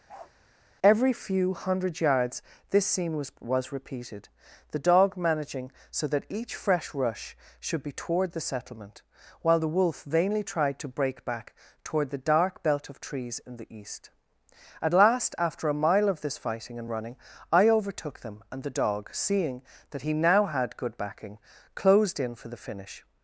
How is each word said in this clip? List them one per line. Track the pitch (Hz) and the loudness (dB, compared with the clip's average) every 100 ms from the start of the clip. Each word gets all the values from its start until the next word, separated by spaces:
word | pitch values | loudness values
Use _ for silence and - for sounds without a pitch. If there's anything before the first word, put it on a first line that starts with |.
| _ - - _ _ _ _ _ | _ -20 -20 _ _ _ _ _
Every | 196 214 262 | 4 6 2
few | 240 - 190 185 | 0 -2 0 0
hundred | 185 190 190 185 160 | -2 -2 -2 -2 0
yards | 156 131 123 - - - _ | 2 4 2 -4 -16 -20 _
this | 202 - | 0 0
scene | - 175 | -2 -2
was | 156 139 _ | -2 -6 _
was | 117 131 127 | -2 -2 -2
repeated, | 135 - 127 120 104 - _ - - _ | -10 -8 -10 -8 -12 -14 _ -20 -20 _
the | 147 | -2
dog | 175 175 196 | 4 6 6
managing | 190 175 156 147 135 127 - - | 2 0 0 -2 -8 -8 -14 -12
so | - 147 | -6 -2
that | 143 - | -2 -2
each | 208 240 | -8 -6
fresh | - - 180 - | -4 0 0 0
rush | 139 123 107 - - - _ | -2 -2 -2 -14 -16 -20 _
should | - 156 | -6 -4
be | 143 | -6
toward | - - 170 190 | -10 -2 0 0
the | 165 - | -4 -6
settlement, | 127 - 113 104 - _ _ - - | -6 -8 -14 -14 -18 _ _ -20 -2
while | 165 165 | 2 4
the | 160 | 4
wolf | 170 180 - | 2 2 0
vainly | 143 160 190 214 | 0 0 2 0
tried | 208 170 143 139 | -2 0 0 0
to | 135 | -8
break | 127 135 127 | -2 -2 -2
back | - 117 - _ - _ | -8 -8 -10 _ -20 _
toward | - 156 139 | -4 -2 -2
the | 135 | -2
dark | 143 156 185 - | 2 2 2 0
belt | 156 147 - | 0 0 -4
of | 135 | -16
trees | - 139 123 - | -8 -8 -6 -10
in | - 120 | -12 -14
the | - | -12
east. | 110 104 - - _ _ _ _ _ - - | -14 -14 -16 -18 _ _ _ _ _ -20 -4
At | 160 175 | 2 6
last | 214 247 - - | 6 4 -4 -2
after | 170 - 156 | -2 0 -2
a | 147 | 2
mile | 156 196 208 | 4 4 2
of | 170 | 0
this | 147 - | -6 -6
fighting | 120 113 - 120 | -6 -6 -8 -10
and | 117 | -6
running | 110 113 127 - - - | -6 -6 -12 -20 -20 2
I | 175 214 | 4 6
overtook | 220 196 - 156 - | 4 0 -8 -10 -8
them, | 113 104 - | -10 -12 -12
and | 135 | -8
the | 131 131 | -6 0
dog, | 117 104 - | 0 0 -6
seeing | - - 202 160 127 _ - _ | -8 -2 0 0 -4 _ -20 _
that | 139 | -8
he | 143 | -2
now | 156 165 196 196 | 2 4 4 2
had | 143 120 - | -2 -4 -4
good | 123 - | -6 -4
backing, | 104 - 104 104 _ - _ - | -8 -8 -14 -14 _ -20 _ 0
closed | 190 202 208 - | 4 6 4 -2
in | 127 120 | -6 -6
for | 120 | -12
the | 117 | -10
finish. | - 101 98 - _ _ | -10 -10 -10 -16 _ _